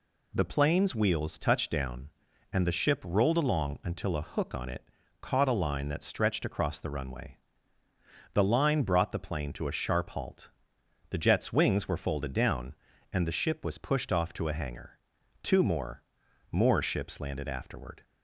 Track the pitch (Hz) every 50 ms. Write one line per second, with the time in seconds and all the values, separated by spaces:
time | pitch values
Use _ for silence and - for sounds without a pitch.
0 | _ _ _ _ _ _ - 104 92 - - 147 143 151 170 185 202 185 - 110
1 | 107 98 85 76 78 80 - - - - 127 131 - - - 76 67 65 62 64
2 | 69 69 _ _ _ _ _ _ _ _ - 95 90 87 85 - - 151 143 -
3 | - 90 85 101 120 151 165 170 147 123 92 80 73 71 69 - - 85 85 -
4 | - 101 87 76 73 - - 220 190 - - 65 62 64 64 - _ _ _ _
5 | _ _ _ _ - - - 131 139 135 123 101 85 73 71 69 71 71 73 -
6 | - - - - 110 107 - - - - - - 82 76 71 - - 73 71 71
7 | 65 65 64 64 65 65 - _ _ _ _ _ _ _ _ _ _ _ _ _
8 | _ _ - - - - _ 104 98 98 110 131 143 151 151 156 123 95 90 90
9 | 92 - - 98 - - 85 76 73 71 69 - 82 71 71 - - - 90 87
10 | 87 - - - 65 67 - - - - _ _ _ _ _ _ _ _ _ _
11 | _ _ - 85 - 113 107 92 - - - 139 175 131 95 101 - - 90 80
12 | - 95 80 73 69 67 67 110 120 117 80 62 62 64 - _ _ _ _ _
13 | _ _ - 95 87 80 80 - - 160 156 - - 82 - - - - 135 131
14 | - - 101 85 85 82 - - 82 78 73 76 80 64 60 58 60 - - _
15 | _ _ _ _ _ _ _ _ - - 190 190 156 101 85 73 62 58 58 -
16 | _ _ _ _ _ _ _ _ _ _ - 87 110 127 110 76 71 - - 78
17 | 67 - - - 73 69 69 67 69 71 67 65 - - - 60 65 67 - -
18 | _ _ _ _